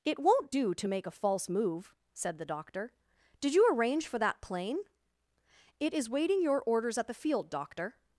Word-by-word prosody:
"It 305 Hz, -, 0 dB
won't 410 Hz, -, +5 dB
do 255 Hz, -10 st, +1 dB
to 200 Hz, +2 st, -3 dB
make 190 Hz, -2 st, -2 dB
a -, -, -6 dB
false 195 Hz, +1 st, -1 dB
move," 180 Hz, -2 st, -2 dB, 0.2 s
said 170 Hz, -, -4 dB
the 165 Hz, -, -9 dB
Doctor. 165 Hz, +8 st, -7 dB, 0.5 s
"Did 285 Hz, +2 st, +1 dB
you 445 Hz, +5 st, +9 dB
arrange 275 Hz, -, +1 dB
for 240 Hz, -, -4 dB
that 210 Hz, -3 st, +1 dB
plane?" 190 Hz, -, -4 dB, 1.0 s
"It 305 Hz, +2 st, -1 dB
is 280 Hz, -7 st, -1 dB
waiting 330 Hz, +9 st, +2 dB
your 280 Hz, -4 st, +3 dB
orders 230 Hz, 0 st, +1 dB
at 235 Hz, -, -1 dB
the 245 Hz, -, -6 dB
field, 300 Hz, +4 st, -2 dB
Doctor." -, -, -6 dB
235 Hz, 190 wpm, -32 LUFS, 195-300 Hz, 1.0 s, you